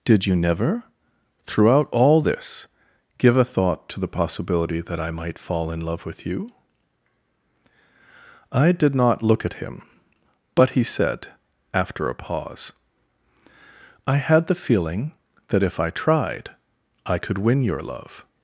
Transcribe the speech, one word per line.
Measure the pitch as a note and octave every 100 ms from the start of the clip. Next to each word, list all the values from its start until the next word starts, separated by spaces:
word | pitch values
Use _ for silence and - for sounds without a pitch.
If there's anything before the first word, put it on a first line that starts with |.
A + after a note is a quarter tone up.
Did | - G#2+
you | G2+
never | F2+ E2+ E2+ B2 A#3 - _ _ _ _ _
throughout | - - G#2+ C#3 D3
all | A#2 C3 D#3
this | A#2 - - - - _ _ _ _ _
give | B2 B2+
a |
thought | A#2+ - F#2 D#2+ -
to | -
the | F#2
possibility | E2+ E2+ - F2 F2 E2 E2
that | E2 E2
I | E2
might | E2 E2+ D#2+
fall | - E2+ E2
in | E2
love | E2 E2 -
with | - -
you?" | F#2 A#3 _ _ _ _ _ _ _ _ _ _ _ _ _ _ _ _ - - - _
I | B2 D#3
did | F3 D3 C3+
not | B2 -
look | A2 A2
at | F2+ -
him, | - - - _ _ _ _ _ _ -
but | B2+
he | C3
said, | A#2 - D#2+ A#1 - _ _ _ _
after | F#2+ F#2 - C2+
a | B1+
pause: | - E2 D2 - - _ _ _ _ _ _ _ _ _ - - - _ -
"I | C#3
had | C3+ D#3+ E3+
the | F3+
feeling | - G#2+ E2 F2+ D3+ _ _ _ _
that | F#2+
if | F#2+ -
I | E2
tried | - - D#3+ F#2 - - _ _ _ _ _ -
I | F2+
could | - G2
win | G#2+ C3+
your | A#2+ C#2+
love. | B1+ B1 - - _ _